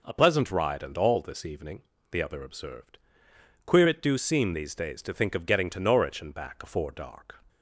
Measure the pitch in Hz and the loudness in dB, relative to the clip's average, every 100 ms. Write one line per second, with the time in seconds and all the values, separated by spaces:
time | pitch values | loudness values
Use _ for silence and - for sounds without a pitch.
0 | - - 165 151 127 90 76 73 69 73 | -10 4 6 6 2 2 0 -2 -6 2
1 | 107 110 73 - 82 73 76 98 _ _ | 2 2 -2 -10 -10 -10 -12 -14 _ _
2 | _ 87 76 73 67 - 71 62 _ - | _ -4 -4 -6 -12 -12 -12 -14 _ -20
3 | _ _ _ - _ _ - 175 170 160 | _ _ _ -20 _ _ 4 6 6 2
4 | 147 135 - 156 104 80 73 - 78 64 | -2 -2 0 0 0 -2 -6 -6 -8 -6
5 | - 90 104 92 85 104 90 95 98 123 | -10 -2 -2 -2 2 2 2 0 4 4
6 | 76 - 76 73 69 - - 95 73 67 | 2 -4 -12 -10 -12 -12 -6 -4 -4 -8
7 | 67 - - - _ _ | -14 -14 -20 -20 _ _